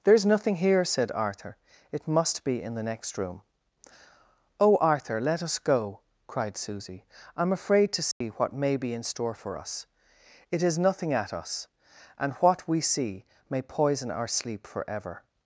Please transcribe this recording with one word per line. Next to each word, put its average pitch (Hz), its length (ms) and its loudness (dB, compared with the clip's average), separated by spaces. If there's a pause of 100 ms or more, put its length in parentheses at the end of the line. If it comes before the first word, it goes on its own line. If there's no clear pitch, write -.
"There's 208 220 8
nothing 208 300 4
here," 190 280 4
said 123 280 0
Arthur. 104 460 -4 (340)
"It - 160 -6
must 160 360 0
be 123 180 -2
in 110 120 -8
the 113 100 -6
next 113 340 -8
room." 92 240 -6 (1160)
"Oh, 208 180 6
Arthur, 139 440 2
let 160 220 -2
us 165 160 -4
go," 107 400 0 (260)
cried 107 320 -4
Susie. 98 480 -10 (320)
"I'm 175 160 0
afraid 202 400 2
to - 80 -4
see 117 280 -4
what - 240 -2
may 139 240 0
be 123 160 -4
in 117 100 -6
store 117 320 -4
for 95 220 -8
us. - 280 -10 (640)
It 170 140 0
is 170 160 2
nothing 180 340 2
at 107 200 -2
us; - 340 -8 (500)
and 139 160 -4
what 180 340 2
we 165 140 0
see 107 440 -4 (240)
may 135 120 -2
poison 143 480 0
our 110 180 -4
sleep - 380 -6
for - 240 -8
ever." 95 340 -8 (220)